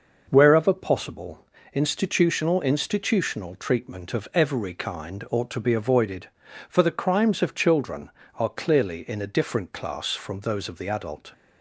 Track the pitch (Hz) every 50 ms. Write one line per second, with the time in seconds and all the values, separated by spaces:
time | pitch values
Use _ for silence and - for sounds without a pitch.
0 | _ _ _ _ _ - - 135 143 147 151 165 156 196 185 185 - - 143 -
1 | - - 87 90 85 90 - - _ _ _ - - - _ 139 151 - - -
2 | 196 180 - - 175 170 - - 156 160 180 185 - 135 143 147 - - - 202
3 | - - 233 196 - - - 107 92 85 92 - - - 131 117 - - 92 90
4 | 87 - - 110 - - - 175 156 139 143 123 104 92 87 - - 107 90 80
5 | 78 82 95 101 - - - 117 123 - - 123 101 123 117 113 107 123 131 123
6 | 113 98 95 90 - - _ _ _ - - - - _ - 180 165 175 - -
7 | - 190 180 202 220 226 190 - 185 147 _ - - 170 165 151 127 - 80 73
8 | 73 - _ _ - _ _ - 117 107 _ - - - 156 143 113 92 85 85
9 | 90 - 110 104 101 101 - 160 151 - - 117 90 - - - - 82 73 -
10 | - - - - - - 95 98 101 117 107 101 95 - 87 - 92 95 107 104
11 | - 80 76 - _ - - _ _ _ _ _